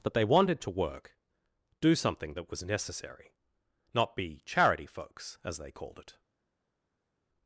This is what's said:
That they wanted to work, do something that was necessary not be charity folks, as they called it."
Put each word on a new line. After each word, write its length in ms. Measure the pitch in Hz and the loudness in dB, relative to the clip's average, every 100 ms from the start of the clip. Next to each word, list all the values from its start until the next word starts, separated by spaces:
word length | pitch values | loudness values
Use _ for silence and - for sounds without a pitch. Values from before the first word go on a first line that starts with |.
That 100 | - | 0
they 120 | 117 | 2
wanted 360 | 107 165 190 156 | 6 6 6 0
to 80 | - | -4
work, 460 | 92 80 67 - _ _ _ _ _ _ _ | -2 -2 -4 -18 _ _ _ _ _ _ _
do 160 | 160 | 2
something 380 | 165 110 80 78 | 4 0 -2 -8
that 160 | 76 85 | -10 -10
was 140 | 87 | -10
necessary 680 | 90 104 - - - - - _ _ _ _ _ _ | -4 -4 -4 -10 -12 -18 -20 _ _ _ _ _ _
not 220 | 120 113 | 0 0
be 260 | - 87 76 | -2 -8 -10
charity 400 | - - 156 82 | -4 4 4 2
folks, 520 | 87 - - - - - | -6 -12 -14 -14 -18 -12
as 140 | - 76 | -10 -10
they 140 | 71 | -12
called 280 | - - - | -14 -14 -16
it." 180 | - - _ _ _ _ _ _ _ _ _ _ _ _ | -20 -20 _ _ _ _ _ _ _ _ _ _ _ _